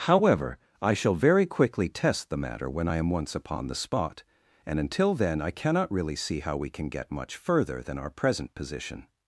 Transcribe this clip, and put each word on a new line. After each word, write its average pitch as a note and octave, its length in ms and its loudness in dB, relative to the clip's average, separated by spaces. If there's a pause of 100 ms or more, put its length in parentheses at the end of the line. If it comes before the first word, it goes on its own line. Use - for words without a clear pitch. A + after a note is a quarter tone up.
However, D#3+ 520 4 (240)
I G2+ 140 4
shall G#2 180 2
very D#3 320 6
quickly A#2 420 2
test - 440 -2
the D2+ 60 -2
matter C2 300 -4
when D#2+ 200 -2
I E2 140 2
am E2 120 2
once E2 240 -2
upon - 320 -6
the C2 80 -6
spot, - 480 -4 (420)
and D2+ 140 -2
until F#3 340 2
then F2 280 0
I D#2+ 100 -2
cannot E3+ 400 0
really E2 240 -2
see - 240 -4
how D2 180 -4
we C#2+ 140 -4
can D#2 180 -6
get C2 220 -8
much C#2 240 -8
further C#2+ 480 0
than C#2 160 -8
our C2+ 100 -8
present - 460 -2
position." - 540 -10 (180)